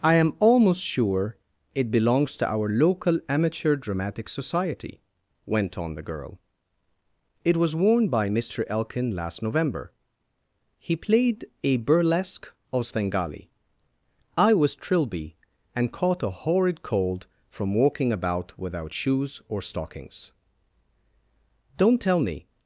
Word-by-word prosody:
"I 160 +1 +6
am 160 -1 +5
almost 215 -5 +6
sure 105 - 0 0.4
it 130 -5 -1
belongs 120 +5 +3
to - - 0
our 110 -1 -1
local 165 - +3
Amateur 155 +1 +2
Dramatic 100 -4 -5
Society," 170 +3 -3 0.5
went 100 -4 -1
on 85 -3 -5
the 75 - -10
girl. 75 -4 -10 1.1
"It 170 0 +4
was 165 -1 +1
worn 215 +5 +4
by 110 -6 +1
Mister 110 +2 -1
Elkin 110 +2 -3
last 85 +3 -6
November. 145 +5 -2 0.9
He 165 - -2
played 225 +6 +2 0.2
a 135 -2 +3
burlesque 165 +8 +1 0.2
of 125 -2 0
Svengali. 95 -8 -3 0.8
I 220 +1 +6
was 150 -6 +3
Trilby, 95 - -2 0.4
and 120 -1 -1
caught 180 0 0
a 95 - -2
horrid 175 - 0
cold 95 -4 -2 0.2
from 100 +7 -4
walking 135 +1 +3
about 90 -2 -3
without 85 -4 -7
shoes 135 +4 -1
or 105 -2 -4
stockings." - - -5 1.4
"Don't 235 +6 +5
tell 185 -4 +3
me 90 - -3
125 Hz, 125 wpm, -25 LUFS, 100-170 Hz, 1.4 s, I